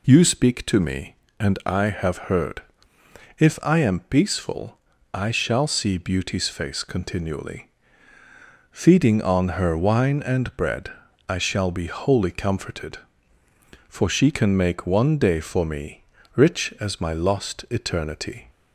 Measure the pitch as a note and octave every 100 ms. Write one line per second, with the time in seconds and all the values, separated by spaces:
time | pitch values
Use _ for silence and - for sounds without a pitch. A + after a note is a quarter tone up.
0 | - C#3+ F3 - B2 B2 - A2 D#2 C2
1 | C2 _ _ _ G2+ F#2+ - F#2+ G#2 F#2+
2 | F#2 F2 - F#2 D2+ - - _ _ _
3 | _ - - - D#3 - C#3+ E3 B2+ F2
4 | - C3+ G#3 - - - - _ _ _
5 | _ G2 G#2 A#2 - A#2 D3 - G#2 F2+
6 | - F#2 - F#2 - - D2 - - F#2
7 | - F#2+ E2 D2 - - - _ _ _
8 | - - - - - _ _ - - F3+
9 | A#2+ G#2+ - F#2 F#2 E2+ F2+ D#2+ F#2+ A2+
10 | C3 C#3+ B2+ C3 A#2+ - E2 A#1 - -
11 | _ _ - F#2 - G2+ F#2 F2+ E2+ -
12 | - C3 F2+ - G2+ F#2+ - - D#2+ -
13 | _ _ _ _ _ _ _ - _ -
14 | G2 - C3+ - G#2 F#2+ F2+ F2 F2+ G2
15 | C3+ D3+ G#2 D#2+ - F#2+ D#2+ D2 D2 -
16 | _ _ _ - D#3 - - - G#2 -
17 | E2 D#2+ F2+ G2 - - - A#2+ - F2
18 | D#2 D2+ - - - _ _